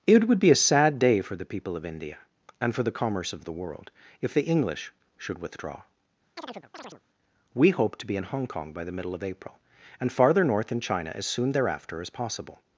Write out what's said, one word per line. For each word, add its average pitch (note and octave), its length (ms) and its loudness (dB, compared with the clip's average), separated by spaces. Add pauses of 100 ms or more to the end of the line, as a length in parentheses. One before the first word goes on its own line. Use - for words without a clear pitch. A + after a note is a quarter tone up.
It A3 200 8
would A3 120 4
be F#3+ 100 6
a D3+ 60 10
sad D3 420 4
day A#2 240 4
for G2 140 -8
the F2 100 -10
people F#2 320 -8
of D#2+ 80 -8
India D#2 320 -10 (420)
and A#2+ 140 0
for C3 80 -4
the A2 160 -2
commerce G2+ 360 -2
of D#2+ 120 -16
the F2 60 -8
world E2 400 -10 (280)
if - 140 -4
the D3 80 2
English C#3 500 0 (260)
should F2+ 200 -10
withdraw. D#2+ 460 -12 (1700)
We D3+ 180 4
hope A2 260 -2
to A#2 100 -12
be G#2 100 -2
in F#2+ 60 -4
Hong C3+ 240 -6
Kong D#2 260 -10
by E2+ 120 -8
the F2+ 80 -8
middle F2+ 220 -6
of F2 80 -8
April, - 360 -10 (420)
and B2+ 100 -2
farther E3 340 4
north A2 260 0
in A#2 100 -2
China E2+ 300 -4
as - 160 -8
soon B2+ 260 -2
thereafter F2 480 -2
as F2 80 -10
possible. - 540 -10 (140)